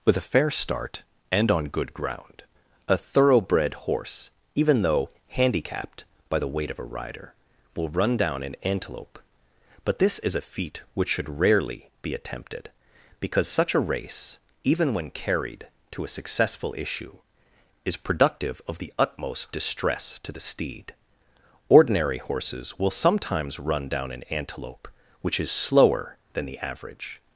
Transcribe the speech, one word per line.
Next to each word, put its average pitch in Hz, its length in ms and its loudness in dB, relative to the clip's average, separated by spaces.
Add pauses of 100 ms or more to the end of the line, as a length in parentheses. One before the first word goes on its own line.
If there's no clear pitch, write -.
With 92 140 6
a 87 100 -6
fair 147 220 4
start, - 540 -4 (280)
and 107 200 4
on 80 160 2
good 71 260 -4
ground, - 520 -8 (420)
a 95 100 4
thoroughbred 98 760 4 (100)
horse, - 460 -4 (240)
even 147 260 4
though 76 300 2 (160)
handicapped - 800 -2 (220)
by 80 120 0
the 73 80 0
weight 71 240 -2
of - 80 -8
a 64 40 -8
rider, 58 520 -10 (400)
will 82 140 -2
run 101 280 2
down 76 240 -2
an 69 220 -8
antelope; 92 560 -4 (680)
but - 140 -2
this 196 180 2
is 95 160 -2
a 76 80 -2
feat - 400 -8 (140)
which 95 140 0
should - 280 -4
rarely 78 540 2 (100)
be 67 140 -4
attempted, - 560 -10 (480)
because 95 280 0
such - 280 2
a 107 100 2
race, - 540 -4 (240)
even 151 320 2
when 78 160 -4
carried 69 560 -4 (240)
to - 120 -6
a 71 120 -2
successful - 600 0
issue, - 440 -8 (680)
is 90 100 -2
productive 82 720 0
of 85 120 -8
the - 180 -10
utmost - 540 -4
distress - 720 -2
to - 80 -8
the - 80 -12
steed. - 560 -4 (760)
Ordinary 92 480 8
horses - 600 -6
will 95 120 2
sometimes 87 680 0
run 71 280 -2
down 65 240 -4
an 62 200 -12
antelope 69 560 -8 (340)
which - 180 -2
is - 120 0
slower 98 680 4 (160)
than 73 140 -4
the 65 100 -10
average. - 640 -12 (140)